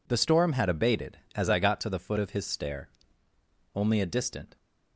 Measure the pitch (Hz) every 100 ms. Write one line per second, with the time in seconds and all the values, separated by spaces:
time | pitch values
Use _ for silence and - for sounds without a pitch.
0 | _ - - 160 175 131 95 80 117 104
1 | 67 - _ - 95 95 98 104 107 92
2 | - 104 101 101 - - 73 69 67 _
3 | _ _ _ _ _ _ _ 101 107 110
4 | 92 120 - 78 69 - _ _ _